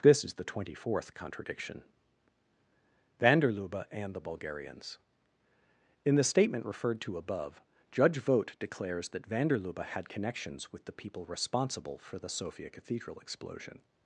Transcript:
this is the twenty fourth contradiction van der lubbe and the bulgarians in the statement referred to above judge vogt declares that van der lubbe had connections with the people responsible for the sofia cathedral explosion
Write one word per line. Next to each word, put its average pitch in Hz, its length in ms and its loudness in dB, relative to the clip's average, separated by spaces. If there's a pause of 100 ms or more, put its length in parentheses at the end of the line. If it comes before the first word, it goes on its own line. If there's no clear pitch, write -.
this 147 200 12
is 90 100 -8
the 90 100 -8
twenty 98 300 -6
fourth 101 400 -4
contradiction - 720 -10 (1400)
van 127 200 8
der 135 120 6
lubbe 98 400 -4
and 101 240 -8
the 92 60 -8
bulgarians 73 760 -10 (1040)
in 143 120 6
the 143 80 6
statement 180 420 4
referred 113 360 -2
to 95 160 -6
above 82 440 -6 (300)
judge 151 260 4
vogt 123 400 2
declares 90 520 -6
that 92 180 -8
van 117 220 0
der 131 100 2
lubbe 90 240 -6
had - 260 -8
connections 101 640 -6
with - 140 -16
the - 60 -8
people 95 340 -12
responsible 85 760 -2
for - 180 -12
the 87 120 -10
sofia 80 420 -8
cathedral - 480 -8
explosion - 640 -12 (240)